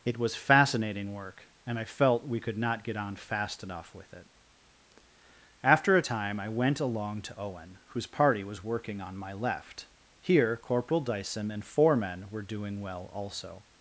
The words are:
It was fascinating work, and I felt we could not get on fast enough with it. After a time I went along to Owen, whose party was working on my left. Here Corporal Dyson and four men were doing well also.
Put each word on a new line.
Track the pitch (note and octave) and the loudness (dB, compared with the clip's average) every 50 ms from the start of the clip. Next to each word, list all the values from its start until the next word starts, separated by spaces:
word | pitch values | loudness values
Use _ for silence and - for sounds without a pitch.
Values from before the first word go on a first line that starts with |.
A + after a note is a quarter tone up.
| _ | _
It | B2 A2+ | -4 -2
was | A2+ A#2 A2+ - | 0 -2 -2 -2
fascinating | - - - C#3 C#3 C#3 B2+ - A#2 A2 G#2+ G2+ G2+ G2+ G2+ G2+ | -4 6 8 8 8 8 6 4 0 -2 -2 -4 -6 -6 -6 -8
work, | G2+ G2 F#2+ - - - _ _ _ _ | -8 -10 -14 -16 -18 -20 _ _ _ _
and | B2 A#2 | -6 -6
I | A2+ A2 | -6 -6
felt | - - - C#3+ C3 A#2+ A#2 - | -8 0 4 4 4 4 2 0
we | D3 A#2+ A2+ | -4 -4 -4
could | - A#2 G#2 | -2 -4 -2
not | G#2+ A#2 A#2 A#2 A2+ G#2 | -2 0 -2 -2 -2 -4
get | A#2 G#2+ | -6 -4
on | G#2+ G#2 G2+ G2 | -4 -4 -6 -8
fast | F2+ - - A2 G#2 G#2 G#2 - - | -10 -8 -6 -4 -4 -4 -4 -6 -12
enough | - F#2 F2+ E2 E2 - - | -10 -10 -10 -10 -12 -14 -18
with | - F#2+ _ - | -20 -18 _ -20
it. | F2+ E2+ _ _ _ _ _ _ _ _ _ _ _ _ _ _ - _ _ _ _ _ _ _ - _ _ _ _ - | -20 -20 _ _ _ _ _ _ _ _ _ _ _ _ _ _ -20 _ _ _ _ _ _ _ -20 _ _ _ _ 6
After | C3 D3+ D3+ - G3+ F#3+ | 6 6 6 6 4 4
a | F3+ | 4
time | D#3+ - B2 A2 G#2 G2+ G#2 G#2 | 4 2 -4 -2 -2 -4 -4 -4
I | G2 | -6
went | A2 A2 A#2 B2 C3+ C#3+ - | -4 -2 0 2 2 2 0
along | D3+ B2+ A#2 A2 G#2 G#2 G#2+ G#2 | -2 -2 -2 -4 -4 -4 -6 -8
to | G2 - - | -10 -12 -10
Owen, | - G2+ G2+ F#2 E2+ D#2+ F2+ F#2 G2+ _ | -8 -8 -8 -8 -12 -14 -18 -20 -20 _
whose | _ - A#2+ G#2 | _ -8 -8 -8
party | - - - D3 C#3+ A#2+ G2+ G2 | -6 2 4 4 4 4 2 -4
was | G2+ G#2 F#2 | -8 -10 -10
working | F2+ A2 A#2 A2+ - - G#2 G2+ | -6 -4 -4 -4 -4 -6 -8 -6
on | F#2+ F#2 F#2+ | -8 -8 -8
my | G2 G2 F#2+ | -8 -8 -8
left. | G2 G2 A#2 B2 F#2+ D2 - - - - - - _ _ _ _ _ _ | -6 -4 -2 -2 -2 -4 -8 -16 -18 -18 -18 -20 _ _ _ _ _ _
Here | - - F3+ D#3 A#2+ A2 A#2 | 0 4 4 4 4 4 -2
Corporal | A2+ - - B2 B2 A#2+ - D#3+ E3 | -6 -2 -2 -2 -2 0 0 -2 -2
Dyson | C#3 B2 A2 G2+ F#2+ - - A2 G#2 G#2+ | 0 -2 -4 -4 -6 -8 -6 -6 -6 -4
and | G#2+ G#2 G2+ | -6 -8 -10
four | - - - D3+ D#3+ D3 | -4 4 6 6 6 6
men | A#2+ G#2 F#2 F2+ F#2 G2+ G2 | 4 2 -2 -6 -10 -12 -10
were | G#2+ G#2+ | -10 -10
doing | G2 G2+ A2 G#2 G#2 G2+ G2+ G2+ | -8 -8 -8 -6 -6 -6 -6 -6
well | G2+ F#2+ F2+ F2+ F#2 - | -8 -8 -8 -10 -12 -10
also. | - G2+ G2+ G2+ - - - F2+ E2+ F2+ - _ _ _ | -10 -10 -10 -8 -10 -12 -12 -12 -16 -16 -20 _ _ _